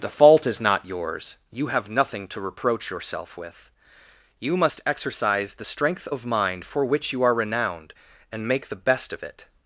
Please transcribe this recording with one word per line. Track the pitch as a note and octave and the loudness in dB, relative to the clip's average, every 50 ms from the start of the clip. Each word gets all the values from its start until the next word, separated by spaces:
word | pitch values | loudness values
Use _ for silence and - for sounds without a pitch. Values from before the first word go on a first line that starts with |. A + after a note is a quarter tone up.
The | - G2+ | -6 -8
fault | - - D3 D3+ D#3 D3+ - | 4 10 10 10 10 10 6
is | B2+ A2 - | 0 -2 2
not | A2+ G#2 G2 F#2 - | 2 2 2 2 0
yours. | F2+ F#2 F2+ E2+ D#2+ E2 D#2+ - - - _ _ _ | -6 -6 -6 -4 -6 -6 -8 -10 -14 -18 _ _ _
You | - A#2 D3 | -8 -6 -6
have | C3 B2 B2 G2+ | -2 -4 -4 -4
nothing | G2+ G#2+ B2 C3+ - - G2+ G2 F#2 | -2 0 0 0 0 -2 -12 -12 -10
to | - G#2+ | -10 -8
reproach | F#2+ F#2+ - - - B2 A#2 A2 - - | -8 -8 -8 -2 -2 -2 -2 -2 -4 -10
yourself | F#2 F2 - - - E2+ E2+ - - | -10 -10 -8 -8 -8 -8 -10 -12 -14
with. | - E2+ E2+ - - - - _ _ _ _ - - - - - _ _ _ _ _ | -14 -14 -14 -14 -18 -20 -20 _ _ _ _ -20 -20 -20 -20 -20 _ _ _ _ _
You | - C3+ F3 | -4 -2 0
must | F#3 E3+ D3+ - - - | 2 2 0 0 -2 -4
exercise | C3+ D3 - - C3+ - - A#2+ G#2+ G2+ G2+ G2+ G2 - | -4 -4 -2 -6 -6 -4 -2 0 0 0 0 -2 -4 -8
the | - | -10
strength | A2+ - - - C#3+ D3+ F3+ F3+ - - | -10 -10 -4 -2 0 0 -2 -4 -6 -6
of | D3 B2 A#2 | -6 -6 -2
mind | A#2+ A#2+ G#2+ G2+ F#2 F#2 F2+ E2+ | -2 0 0 0 0 -2 -6 -12
for | - - C#3+ C#3 | -6 -2 -2 0
which | A#2+ C#3 D3+ - - | 2 0 0 0 -4
you | C3+ B2+ | -2 2
are | B2+ B2 | 2 2
renowned, | A#2+ A#2 A2 G#2+ A2 A#2+ A#2 G2+ F2 E2 D#2 D#2 - - - - - - - _ | 4 2 0 -2 -2 -2 -2 -2 -4 -6 -12 -20 -20 -20 -20 -20 -20 -20 -16 _
and | - A2 A2 | -10 -6 -2
make | A#2 C3 C3+ - - | -2 -2 -2 -2 -8
the | C3 | -12
best | G2 - C3 C3 B2+ - - | -2 0 0 0 0 -2 -8
of | - - | -8 -10
it. | - D2 - - - _ _ _ _ | -10 -14 -14 -16 -20 _ _ _ _